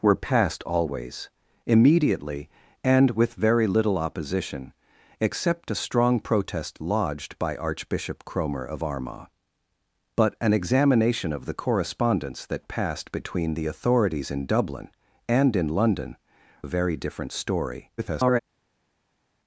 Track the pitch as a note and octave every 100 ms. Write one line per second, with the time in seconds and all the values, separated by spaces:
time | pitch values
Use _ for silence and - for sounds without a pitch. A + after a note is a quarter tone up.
0 | G#2+ F#2 - B2+ F#2 - - E2+ D#2+ C2+
1 | B1 - - _ _ _ - A2+ B2+ E3
2 | D3 F#2+ D2 C#2+ C#2+ _ _ _ C3 C3
3 | C3+ G#2 A#2 - A2 A#2 A2 G2+ G#2 F#2
4 | D#2+ - C#2+ F#2 - C2+ C2 _ _ _
5 | _ _ A2 - F3 E3+ - G#2 - B2
6 | A#2+ A#2+ - G#2+ F#2+ F2 D2+ - D#2+ G#2+
7 | E2+ D2+ - - D#2+ D2 D#2+ D#2 - F2+
8 | - - - F#2+ D#2 C2+ B1+ D2 D#2 C#2
9 | B1 G#1+ - _ _ _ _ _ _ _
10 | _ - A2 - A2+ G#2 F2 C3 C#3+ B2
11 | A2+ A#2 E2+ D2 B1+ - - A2 E2+ -
12 | A#2 G2 C#2+ C2 - E2 - - F#2 D2+
13 | - - - F2+ E2 D#2+ D#2 - A#2+ B2
14 | G2+ D#2 C2+ C#2 C#2 A2 F#2 B1+ G1+ _
15 | _ _ - B2 C#3 G#2 D#2 E2+ A2+ E2
16 | C2 - _ _ _ _ C#2+ F2 F2+ D2
17 | D2+ - C2+ - - F#2 C2+ B1+ - -
18 | - D#2 B2+ B2 _ _ _ _ _ _
19 | _ _ _ _